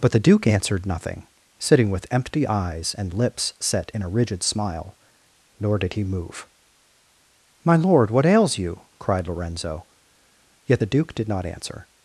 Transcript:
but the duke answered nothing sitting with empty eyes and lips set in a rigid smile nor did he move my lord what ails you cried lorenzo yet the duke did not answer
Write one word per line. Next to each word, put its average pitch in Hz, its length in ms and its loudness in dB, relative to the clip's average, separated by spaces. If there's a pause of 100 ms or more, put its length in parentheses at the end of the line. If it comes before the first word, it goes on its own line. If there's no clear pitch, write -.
but - 100 4
the 113 80 4
duke 196 280 6
answered 98 400 2
nothing 90 400 -6 (300)
sitting 123 320 4
with 92 200 -4
empty 127 380 -2
eyes 87 500 -4
and 92 140 -6
lips 113 480 -2
set - 320 -4
in 104 120 -4
a 90 40 -6
rigid 107 360 -2
smile 92 520 -6 (640)
nor 104 200 0
did 95 140 -2
he 107 100 -2
move 95 440 -8 (1160)
my 170 120 6
lord 156 360 4
what 131 120 4
ails 196 340 4
you 85 240 -6 (180)
cried 92 260 0
lorenzo 85 600 -8 (840)
yet 123 140 2
the 120 60 0
duke 143 280 -2
did 107 160 -6
not 95 160 -4
answer - 420 -12 (160)